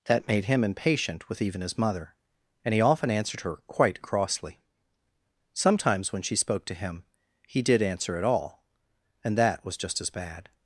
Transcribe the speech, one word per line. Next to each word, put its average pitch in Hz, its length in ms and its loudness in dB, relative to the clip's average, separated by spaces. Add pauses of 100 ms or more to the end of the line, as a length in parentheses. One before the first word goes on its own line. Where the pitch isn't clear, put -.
That 117 220 2
made 104 180 2
him 131 180 2
impatient 101 640 -2
with 110 120 -6
even 95 200 -2
his 90 160 -6
mother, 101 380 -2 (480)
and 113 100 0
he 110 80 4
often 139 280 4
answered 107 320 -2
her 82 160 -6 (100)
quite 107 340 2
crossly. - 580 -4 (960)
Sometimes, 127 600 2
when 98 80 -4
she - 140 -4
spoke 104 300 -2
to - 80 -8
him, 85 300 -8 (440)
he 135 140 -2
did 120 200 4
answer 95 340 -2
at 87 80 -2
all, 101 400 -2 (600)
and 107 140 0
that 113 280 2
was 92 120 -8
just - 220 -6
as - 100 -6
bad. 87 400 -10 (160)